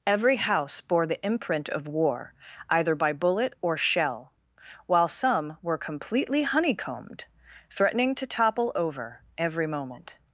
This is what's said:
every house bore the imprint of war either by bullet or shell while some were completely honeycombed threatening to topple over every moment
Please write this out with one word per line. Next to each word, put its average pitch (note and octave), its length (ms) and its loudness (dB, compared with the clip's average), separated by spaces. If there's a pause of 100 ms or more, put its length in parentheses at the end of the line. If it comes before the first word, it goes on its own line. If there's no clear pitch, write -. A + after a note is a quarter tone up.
every A3 300 4
house F3 440 0
bore E3+ 240 2
the D#3+ 180 -2
imprint F#3 460 -2
of D3 180 -4
war D3 460 0 (360)
either E3 260 4
by D3+ 180 2
bullet F3+ 480 0
or E3+ 140 0
shell C3+ 560 0 (540)
while F3 220 6
some D#3+ 540 0
were E3+ 160 0
completely B3 680 -2
honeycombed C4 840 -2 (440)
threatening B3 460 2
to C4 120 -6
topple A3+ 480 0
over C#3 460 -4 (160)
every E3 300 -2
moment C#3 500 -8 (160)